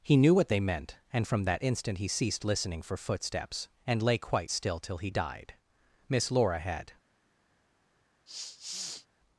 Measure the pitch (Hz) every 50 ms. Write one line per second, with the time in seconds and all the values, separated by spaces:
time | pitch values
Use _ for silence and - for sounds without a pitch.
0 | - - 147 135 135 156 180 196 156 - 110 101 98 95 87 76 69 - - -
1 | _ _ - 120 107 - 127 104 98 92 90 - - 131 120 - - 120 98 87
2 | 101 92 - - - 104 - - - 104 104 - - 98 85 82 - - 95 -
3 | - - 104 90 - - - 87 - - - - - _ _ _ _ - 117 110
4 | 107 123 120 110 - - - 104 85 - - - - 101 85 82 - - 95 82
5 | 98 98 95 98 85 71 - - - - - _ _ _ _ _ _ _ _ _
6 | _ _ 135 120 - - 123 127 117 95 85 80 78 92 85 73 - - - _
7 | _ _ _ _ _ _ _ _ _ _ _ _ _ _ _ _ _ _ _ _
8 | _ _ _ _ _ - - - - - - - - - - - - - - -
9 | - _ _ _ _ _ _